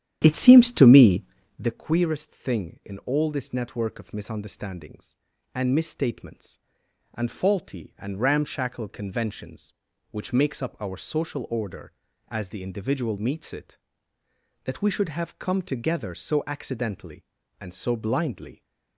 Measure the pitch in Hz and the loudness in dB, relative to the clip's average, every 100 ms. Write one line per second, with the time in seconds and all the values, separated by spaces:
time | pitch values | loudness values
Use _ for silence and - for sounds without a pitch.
0 | _ _ 160 - - 254 - - 127 139 | _ _ 4 8 10 10 10 8 10 12
1 | 113 92 - _ _ - 117 - - 170 | 10 6 -4 _ _ -6 -6 -6 -4 -2
2 | 170 151 - _ - 117 87 - - 98 | 0 -4 -8 _ -4 -2 -4 -12 -14 -12
3 | - 143 156 147 - 127 120 120 113 - | -4 -2 -2 -4 -4 -6 -6 -4 -4 -6
4 | 98 107 - 110 104 - 101 90 76 - | -10 -10 -8 -8 -8 -10 -10 -10 -14 -18
5 | - _ _ _ _ 127 127 139 156 - | -20 _ _ _ _ -4 0 0 -2 -4
6 | 127 - 80 - - - _ _ _ _ | -4 -4 -16 -18 -20 -20 _ _ _ _
7 | _ - 120 - 190 202 - 95 - - | _ -6 -6 -2 -2 -2 -4 -14 -14 -12
8 | 101 98 127 147 147 - 127 - 107 - | -10 -4 -2 0 -2 -6 -8 -8 -12 -8
9 | 101 104 113 - 82 82 - _ _ _ | -8 -4 -6 -8 -16 -16 -20 _ _ _
10 | _ 107 - 123 147 - 127 - 101 95 | _ -10 -2 0 0 -2 -10 -8 -10 -8
11 | - 156 165 143 - 117 101 82 87 _ | -6 -4 -4 -8 -6 -6 -6 -10 -16 _
12 | _ _ _ 110 101 101 92 95 104 139 | _ _ _ -8 -8 -8 -8 -8 -4 -4
13 | 117 101 110 156 - 78 - - _ _ | -2 -2 -4 -4 -10 -14 -14 -20 _ _
14 | _ _ _ _ _ _ - - 208 196 | _ _ _ _ _ _ -10 -4 -4 -2
15 | 185 147 170 - - 190 180 123 135 165 | -4 -4 -8 -8 -4 -4 -2 -4 -2 -4
16 | 101 85 - 151 139 143 - 120 117 98 | -6 -8 -2 -2 -2 -10 -8 -4 -4 -6
17 | 85 76 _ _ _ _ 98 - 123 117 | -12 -16 _ _ _ _ -14 -8 -4 -4
18 | 110 131 165 101 76 - _ _ _ | -2 -2 -2 -6 -14 -16 _ _ _